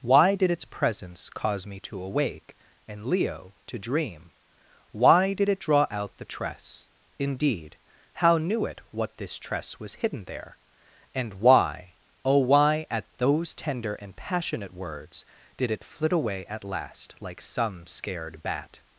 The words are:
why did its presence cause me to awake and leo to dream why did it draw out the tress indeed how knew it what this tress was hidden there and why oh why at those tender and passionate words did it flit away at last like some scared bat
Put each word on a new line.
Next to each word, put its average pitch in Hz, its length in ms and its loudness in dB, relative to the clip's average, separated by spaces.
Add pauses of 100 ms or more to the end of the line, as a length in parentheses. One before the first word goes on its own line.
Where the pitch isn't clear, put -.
why 143 300 8
did 185 160 2
its 170 160 -2
presence - 640 -4
cause 101 380 -4
me 101 140 -10
to 98 200 -8
awake 98 560 -4 (300)
and 104 180 -12
leo 113 480 -2 (140)
to 123 100 -8
dream 101 540 -4 (580)
why 170 440 6
did 196 140 2
it 196 120 0
draw 143 320 4
out 104 260 -6
the 110 80 -10
tress - 640 -8 (320)
indeed 135 580 0 (360)
how 170 260 4
knew 180 260 0
it 78 240 -8
what 110 280 -4
this 98 200 -6
tress - 420 -6
was - 220 -4
hidden 147 240 -4
there 85 320 -12 (560)
and 117 220 -4
why 92 640 4 (280)
oh 139 140 6
why 147 500 4
at - 300 -4
those 151 340 2
tender 117 400 -4
and 101 220 -10
passionate 131 580 -6
words 78 500 -8 (320)
did 127 140 -2
it 107 140 -2
flit 151 300 -2
away 101 340 -2
at 107 160 -8
last 92 580 -6
like 92 180 -10
some 101 460 -2
scared 82 580 -4
bat 80 380 -6 (180)